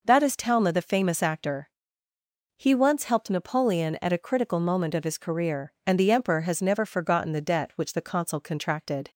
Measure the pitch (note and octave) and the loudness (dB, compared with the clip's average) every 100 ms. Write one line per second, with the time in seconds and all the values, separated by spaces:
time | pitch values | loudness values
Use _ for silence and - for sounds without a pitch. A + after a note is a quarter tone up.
0 | - C4 C#4+ - A#3+ A#3 F#3+ E3+ - G3 | 6 4 4 -2 0 2 2 0 0 0
1 | F#3+ D#3+ E3 D#3 D3 C#3 C#3+ _ _ _ | 0 0 -2 -2 -6 -6 -10 _ _ _
2 | _ _ _ _ _ _ C4+ C4 C4+ D4 | _ _ _ _ _ _ 2 4 4 2
3 | - A3+ - F#3 - B3+ B3+ E3+ D#3+ - | 0 -2 0 -4 -2 0 2 0 -2 -2
4 | F3+ F3 - B3+ A#3 F3 E3+ F#3 E3 E3 | -2 -2 0 -2 0 0 0 0 0 -2
5 | D#3 - - E3 E3+ C#3+ C#3 _ - F#3 | -4 -6 -6 -2 -2 -4 -8 _ -2 2
6 | F#3+ A#3+ B3 D#3+ E3 E3 F#3 G#3 G#3+ F#3 | 4 4 2 -2 0 -2 0 0 -2 -2
7 | E3 E3+ - D#3 D3+ E3+ C#3 - E3+ - | 0 0 0 -4 -2 -2 -2 -6 -4 -4
8 | - F3 E3+ D3+ - D3+ - D#3 - C#3+ | -4 -4 -4 -6 -6 -6 -4 -6 -4 -6
9 | C#3 | -6